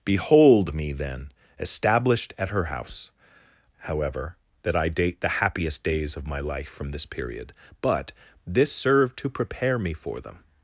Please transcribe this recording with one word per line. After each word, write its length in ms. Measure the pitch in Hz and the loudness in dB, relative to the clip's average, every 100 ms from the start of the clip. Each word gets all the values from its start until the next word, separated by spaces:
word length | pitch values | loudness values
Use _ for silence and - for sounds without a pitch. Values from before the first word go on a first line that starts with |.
Behold 680 | - 98 - 156 151 110 85 | 0 -2 6 8 10 8 4
me, 200 | 76 76 | -4 -6
then, 380 | 69 71 65 67 _ _ - | -6 -6 -8 -14 _ _ -6
established 720 | - - 107 113 127 117 - - | -2 0 2 2 2 0 -2 -6
at 120 | 95 | -4
her 160 | 101 | -2
house; 460 | 80 65 - - - _ _ - _ _ _ _ | -4 -6 -10 -14 -16 _ _ -20 _ _ _ _
however, 560 | - 76 73 67 76 - _ _ | -6 -4 -4 -6 -10 -12 _ _
that 120 | 90 | -2
I 140 | 82 80 | 0 0
date 320 | 82 90 - | 0 -2 -2
the 180 | - - | -4 -2
happiest 440 | 98 - 80 - | -2 -2 -4 -2
days 340 | 85 80 76 - | -2 -2 -4 -6
of 100 | 69 | -6
my 120 | 71 | -6
life 300 | 73 71 69 | -6 -8 -10
from 240 | - 71 | -10 -8
this 120 | 71 | -8
period, 480 | - - 62 58 62 - - - | -8 -8 -8 -10 -14 -20 -20 -4
but 280 | 131 80 - _ - _ - | -2 -2 -4 _ -20 _ -2
this 280 | 95 147 | 2 2
served 420 | - 131 139 127 - | 2 4 4 2 -2
to 100 | 139 | -8
prepare 480 | - 117 - 127 127 | -4 -6 -2 -2 0
me 160 | 92 | -2
for 260 | 78 - 57 | -4 -8 -10
them. 260 | 55 - _ _ | -12 -18 _ _